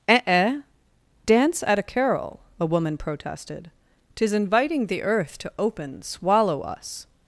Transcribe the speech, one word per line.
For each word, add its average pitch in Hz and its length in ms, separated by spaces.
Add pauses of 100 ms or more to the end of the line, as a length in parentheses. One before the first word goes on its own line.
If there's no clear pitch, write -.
"Eh 240 180
eh? 202 360 (640)
Dance 262 400
at 208 100
a 196 60
carol?" - 580 (180)
a 170 60
woman 160 300
protested. 151 760 (420)
"'Tis 220 180
inviting 226 540
the 220 160
earth 202 360
to - 200
open 165 440
swallow 185 580
us." - 480 (180)